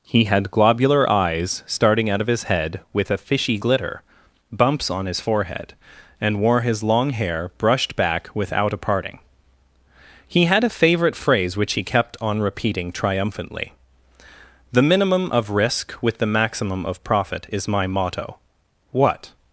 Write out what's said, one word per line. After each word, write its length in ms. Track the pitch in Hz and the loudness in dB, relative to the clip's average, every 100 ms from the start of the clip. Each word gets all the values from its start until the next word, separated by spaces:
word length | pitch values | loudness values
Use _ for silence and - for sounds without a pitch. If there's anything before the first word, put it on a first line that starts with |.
He 220 | - 117 | -4 -4
had 260 | 104 101 98 | 0 0 0
globular 580 | 113 107 117 135 143 131 | 2 4 4 2 2 2
eyes 540 | 104 87 82 90 - | 2 0 -2 -4 -8
starting 440 | - - 110 107 110 | -10 0 2 4 0
out 120 | 101 | -2
of 60 | 110 | 0
his 160 | 120 | -2
head 380 | - 90 80 85 _ | 0 -2 -2 -8 _
with 180 | 104 95 | -4 -2
a 60 | 98 | -4
fishy 420 | - 139 - 104 | -2 -2 0 -2
glitter, 460 | 113 131 90 - _ _ _ _ _ | 0 0 -2 -10 _ _ _ _ _
bumps 380 | 104 123 147 - | 2 2 2 -2
on 160 | 92 | -4
his 160 | 95 87 | -2 -4
forehead, 540 | - 107 87 - - - - - - _ | -2 0 -2 -6 -12 -18 -20 -20 -20 _
and 200 | 107 104 | -2 2
wore 200 | 107 120 | 2 2
his 220 | 120 107 | 0 -2
long 280 | 107 113 139 | 2 2 0
hair 400 | 110 95 82 90 _ | -2 -4 -4 -6 _
brushed 360 | 107 127 - | 2 2 0
back 340 | - 90 82 - | 0 0 0 -4
without 380 | 110 95 - 104 | -6 -2 0 0
a 40 | 101 | -2
parting. 420 | - 98 - - _ _ _ _ _ _ _ _ - - _ | -2 -2 -4 -16 _ _ _ _ _ _ _ _ -20 -20 _
He 180 | 175 | 2
had 180 | 170 196 | 4 2
a 80 | 233 | 0
favourite 440 | - 165 170 170 | 2 4 4 2
phrase 420 | - - 117 90 95 | 0 2 2 2 -2
which 160 | 104 | -2
he 100 | - | -2
kept 340 | 95 123 - - | 0 0 0 -4
on 180 | 110 107 | -4 0
repeating 540 | 101 - 113 92 87 | -2 -2 -2 -2 -6
triumphantly, 800 | - 101 95 104 - - 82 - - _ _ _ _ - - - _ _ | -4 -2 0 -2 -4 -10 -10 -10 -12 _ _ _ _ -20 -20 -20 _ _
"The 120 | 123 | 2
minimum 500 | 147 190 196 185 185 | 4 4 4 0 2
of 180 | 120 104 | -2 0
risk 440 | 104 113 - - - | 0 0 -2 -8 -2
with 180 | 117 - | -2 0
the 80 | 107 | 0
maximum 580 | 110 110 - 107 95 | 2 0 -2 -4 -4
of 180 | 87 90 | -4 -8
profit 440 | - 107 95 90 - | 0 0 0 -8 -6
is 160 | 101 - | -6 -2
my 200 | 101 95 | -2 0
motto. 520 | 95 92 - - - _ _ _ _ _ | -2 -2 -4 -10 -14 _ _ _ _ _
What?" 420 | 127 135 - - _ _ | 2 2 0 -12 _ _